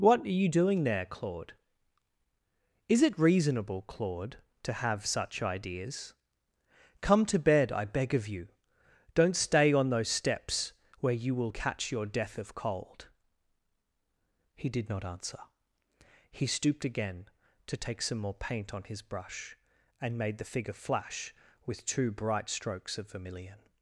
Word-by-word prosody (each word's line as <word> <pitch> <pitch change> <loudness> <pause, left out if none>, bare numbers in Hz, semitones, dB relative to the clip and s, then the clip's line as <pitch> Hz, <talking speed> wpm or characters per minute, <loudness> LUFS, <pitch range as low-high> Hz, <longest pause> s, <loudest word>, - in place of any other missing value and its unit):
'What 225 +4 +8
are 185 - 0
you 190 -1 +4
doing 175 +2 +4
there, 105 -8 +1
Claude? - - -9 1.4
Is 230 +7 +7
it 180 - +6
reasonable, 125 - +3
Claude, 90 -2 -7 0.3
to - - -2
have 105 -3 -2
such - - -1
ideas? 95 +6 -5 0.9
Come 205 +2 +7
to 200 - +4
bed, 150 - +6
I 105 - -1
beg 130 +6 0
of 115 -6 0
you, 95 -5 -8 0.7
don't 170 +3 +6
stay 150 -3 +7
on 135 -2 +4
those 115 -3 +1
steps - - 0 0.3
where 130 -3 +3
you 125 +2 -1
will 120 -3 -1
catch 105 - -3
your 105 - -2
death 105 - -4
of - - -9
cold!' - - -6 1.5
He - - -4
did 120 -4 -3
not 100 -3 -5
answer; 90 0 -7 0.9
he 140 - -2
stooped 145 +4 +1
again 105 -8 -4 0.4
to - - -4
take 120 - -6
some 120 - 0
more 100 -2 -5
paint 100 -1 -6
on 100 -2 -8
his 105 0 -10
brush, 100 -3 -9 0.4
and 120 0 -3
made 105 -2 -2
the - - -9
figure - - -4
flash - - -4 0.3
with - - -7
two 125 -4 +1
bright 110 0 -2
strokes 95 +3 -4
of 105 -1 -9
vermilion. 90 0 -12
115 Hz, 150 wpm, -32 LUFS, 100-145 Hz, 1.5 s, What